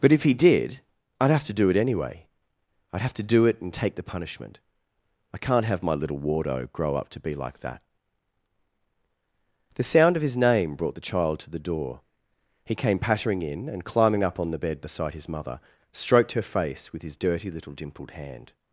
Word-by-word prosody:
But 135 Hz, -, +7 dB
if 155 Hz, -1 st, +6 dB
he 145 Hz, -4 st, +6 dB
did 135 Hz, -2 st, +5 dB, 0.4 s
I'd 135 Hz, +3 st, +6 dB
have 155 Hz, -2 st, +3 dB
to 105 Hz, -, -5 dB
do 100 Hz, -2 st, +3 dB
it 90 Hz, -, +3 dB
anyway. 115 Hz, +2 st, -1 dB, 0.7 s
I'd -, -, -5 dB
have 130 Hz, -, -2 dB
to 110 Hz, -, -6 dB
do 115 Hz, +2 st, +5 dB
it 115 Hz, -, +2 dB
and 90 Hz, -, -8 dB
take -, -, -2 dB
the -, -, -10 dB
punishment. -, -, -10 dB, 0.7 s
I -, -, -11 dB
can't 120 Hz, -4 st, +1 dB
have 95 Hz, -4 st, -2 dB
my 80 Hz, -3 st, +1 dB
little 75 Hz, -1 st, -4 dB
Wardo 70 Hz, -3 st, -3 dB
grow 75 Hz, -4 st, -2 dB
up 70 Hz, -, -5 dB
to -, -, -11 dB
be 75 Hz, -, -6 dB
like 65 Hz, -3 st, -9 dB
that." -, -, -10 dB, 1.9 s
The 125 Hz, -, -1 dB
sound 165 Hz, +7 st, +7 dB
of 165 Hz, -, -2 dB
his 140 Hz, -4 st, -1 dB
name 120 Hz, -10 st, +3 dB
brought 70 Hz, -, -4 dB
the -, -, -7 dB
child 80 Hz, -3 st, -1 dB
to -, -, -14 dB
the 85 Hz, -, -7 dB
door. 75 Hz, -6 st, -6 dB, 0.6 s
He -, -, -4 dB
came 100 Hz, -2 st, +1 dB
pattering 110 Hz, -4 st, 0 dB
in, 75 Hz, -3 st, -7 dB
and 90 Hz, -3 st, -8 dB
climbing 110 Hz, -2 st, +3 dB
up 95 Hz, 0 st, -2 dB
on 85 Hz, -1 st, -3 dB
the 80 Hz, -, -5 dB
bed 80 Hz, -4 st, -5 dB
beside -, -, -4 dB
his 80 Hz, -1 st, -8 dB
mother, 75 Hz, -6 st, -8 dB, 0.3 s
stroked -, -, +4 dB
her -, -, -1 dB
face -, -, -4 dB
with -, -, -11 dB
his 75 Hz, -4 st, -10 dB
dirty 90 Hz, +2 st, -2 dB
little 80 Hz, -3 st, -12 dB
dimpled 70 Hz, +1 st, -13 dB
hand. 70 Hz, -1 st, -14 dB
90 Hz, 205 wpm, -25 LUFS, 75-115 Hz, 1.9 s, But